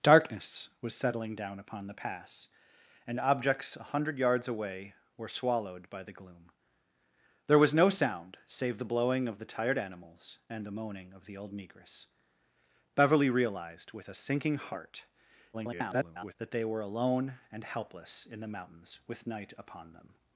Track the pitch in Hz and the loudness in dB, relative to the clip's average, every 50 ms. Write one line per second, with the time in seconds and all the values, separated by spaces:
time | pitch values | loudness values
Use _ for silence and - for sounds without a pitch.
0 | - 151 151 160 156 - 113 92 - - - - - - _ _ - 117 - - | 12 12 10 10 10 4 -6 -6 -6 -6 -6 -8 -10 -12 _ _ -8 -8 -4 0
1 | - 127 120 113 113 110 110 104 104 98 101 98 101 - - 101 98 98 104 - | 0 0 0 0 -4 -6 -6 -6 -8 -8 -8 -10 -12 -10 -10 -8 -8 -10 -10 -8
2 | - 117 95 90 87 - - - - - _ _ _ _ _ - - - - - | -8 -8 -8 -8 -12 -16 -16 -18 -18 -18 _ _ _ _ _ -20 -20 -20 -20 -18
3 | _ - 120 123 127 135 143 131 120 139 131 - - - - - 113 - - 147 | _ -6 -6 0 2 2 2 4 4 2 2 0 -2 -10 -10 -10 -8 -4 -2 -2
4 | 151 151 151 131 131 123 123 123 120 131 117 107 107 98 95 95 98 101 - _ | 0 -2 0 2 4 4 4 2 0 -2 -4 -2 -4 -4 -6 -8 -12 -14 -18 _
5 | _ _ _ - 113 104 - - - 123 120 117 107 98 90 92 90 - - 95 | _ _ _ -12 -10 -8 -6 -2 0 2 2 2 0 -4 -8 -12 -14 -12 -12 -12
6 | 95 107 95 - 98 90 87 87 85 - _ _ _ _ _ _ _ _ _ _ | -12 -12 -14 -16 -16 -18 -18 -20 -20 -20 _ _ _ _ _ _ _ _ _ _
7 | _ _ _ _ _ _ _ _ _ - 151 147 151 135 143 160 170 196 196 - | _ _ _ _ _ _ _ _ _ 8 10 10 10 8 8 6 6 6 6 4
8 | 143 123 98 87 85 92 - - _ _ - - 131 123 117 101 127 107 117 120 | 2 0 0 -4 -8 -12 -18 -20 _ _ -6 -4 -2 -2 -2 -4 -4 0 2 2
9 | 120 127 127 131 127 117 101 104 113 - - - 113 123 135 135 104 95 92 87 | 2 2 2 2 0 -2 -4 -6 -12 -8 -6 -2 0 0 0 -2 -2 -6 -10 -14
10 | 85 82 82 - - - - _ _ _ 117 110 104 104 101 107 113 107 101 95 | -16 -18 -20 -20 -18 -18 -18 _ _ _ -8 -8 -6 -6 -6 -6 -6 -6 -8 -10
11 | 90 92 95 95 90 - 98 98 104 101 101 101 95 90 - - - - - - | -12 -16 -18 -18 -16 -12 -10 -10 -10 -8 -8 -10 -10 -12 -18 -20 -20 -18 -18 -18
12 | - _ _ _ _ _ _ _ _ _ _ _ _ _ _ _ _ _ _ - | -18 _ _ _ _ _ _ _ _ _ _ _ _ _ _ _ _ _ _ 6
13 | 143 135 156 147 143 135 123 127 123 110 98 92 85 85 82 85 - - - 107 | 6 8 8 6 6 4 4 4 2 2 0 -6 -8 -10 -12 -14 -16 -14 -14 -14
14 | - - 95 - - - 139 143 - 156 147 143 - - - 87 - - - - | -12 -10 -10 -10 -4 -2 -2 0 0 -2 -2 -2 -4 -8 -10 -10 -10 -12 -18 -20
15 | - _ _ _ _ _ - - - _ - 110 110 117 120 - 123 101 - 123 | -20 _ _ _ _ _ -20 -20 -20 _ -10 -8 -6 -6 -4 -4 -6 -2 -2 -2
16 | 131 85 80 - 104 98 - _ 113 - - 117 113 110 110 110 104 101 104 113 | -2 -2 -8 -12 -12 -12 -10 _ -10 -4 -4 -2 -2 -2 -2 -4 -4 -4 -2 0
17 | 123 127 127 127 131 135 127 127 - _ 110 110 110 - - 117 107 - - 87 | 2 2 2 2 0 -4 -8 -12 -16 _ -12 -12 -10 -6 -6 -6 -6 -8 -12 -16
18 | 82 - - - - - 117 107 113 107 107 98 90 82 82 82 90 - - - | -12 -10 -10 -10 -10 -12 -12 -10 -8 -8 -8 -10 -10 -12 -16 -20 -20 -20 -20 -18
19 | _ - 117 - - 120 113 107 101 - - - 104 - - 95 80 80 82 82 | _ -10 -10 -8 -6 -6 -6 -6 -8 -10 -14 -18 -16 -14 -14 -16 -16 -16 -20 -20
20 | 80 - - _ _ _ _ | -20 -20 -20 _ _ _ _